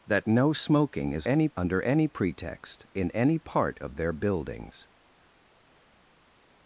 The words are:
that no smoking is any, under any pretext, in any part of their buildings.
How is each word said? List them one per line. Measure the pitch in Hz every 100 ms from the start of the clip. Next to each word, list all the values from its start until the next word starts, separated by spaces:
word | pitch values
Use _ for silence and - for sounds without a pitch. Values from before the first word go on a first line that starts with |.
| -
that | 101 107
no | 117 143
smoking | 151 - 147 147 - 71
is | 73
any, | 113 147 156 -
under | 90 92
any | - 147 156
pretext, | - 95 - 82 - - - -
in | 98 87
any | 104 127 160
part | - 160 87 -
of | 67 65
their | 82
buildings. | 78 104 92 64 57 55 - - _ _ _ _ _ _ _ _ _ _ _ _ _ _ _ _ _